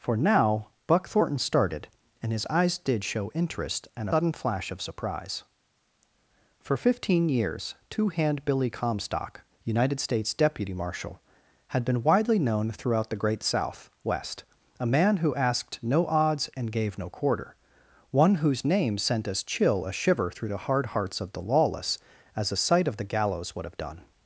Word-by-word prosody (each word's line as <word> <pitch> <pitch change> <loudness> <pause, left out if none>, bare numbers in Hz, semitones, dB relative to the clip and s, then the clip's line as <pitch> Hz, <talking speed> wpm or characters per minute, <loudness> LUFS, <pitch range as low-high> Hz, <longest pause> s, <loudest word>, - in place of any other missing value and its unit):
For 120 -2 0
now 110 - +4 0.2
Buck 175 +4 +4
Thornton 180 -9 +2
started - - +1 0.4
and 115 - -2
his 110 -1 -2
eyes 175 +2 +2
did 130 - -1
show 105 +1 -3
interest 170 0 -2
and 110 -3 -5
sudden 160 +1 +2
flash 105 - -3
of - - -8
surprise. - - -6 1.1
For 140 - -1
fifteen 190 -9 +2
years 120 -7 -1
Two 215 -1 0
Hand 150 -4 0
Billy 135 -3 +1
Comstock, 115 -3 -4 0.2
United 125 +5 +1
States 110 -3 0
Deputy 115 -12 +1
Marshal, 90 -1 -7 0.5
had 125 -2 -1
been 125 -2 0
widely 215 - +5
known 110 - +1
throughout 110 0 -1
the 110 -2 -5
great 110 -1 0
South - - -1
west, - - -4 0.4
a 125 - -1
man 180 - +4
who 155 -5 +1
asked 125 -3 0
no 145 +9 +3
odds 155 -2 +2
and 115 -4 -4
gave 110 -4 -2
no - - -6
quarter, - - -2 0.6
one 160 +9 +6
whose 145 -5 +1
name 145 - +2
sent 110 +1 0
as 95 -2 -1
chill - - +2
a - - -6
shiver 90 - +1
through 110 - -7
the 100 -1 -6
hard 135 -1 +2
hearts 100 -4 -3
of - - -6
the - - -9
lawless - - +2 0.4
as 105 -1 -1
a 100 - -3
sight 175 - +4
of 105 - -5
the 100 - -5
gallows 100 -5 -2
would - - -7
have - - -11
done. - - -9
125 Hz, 175 wpm, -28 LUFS, 110-155 Hz, 1.1 s, one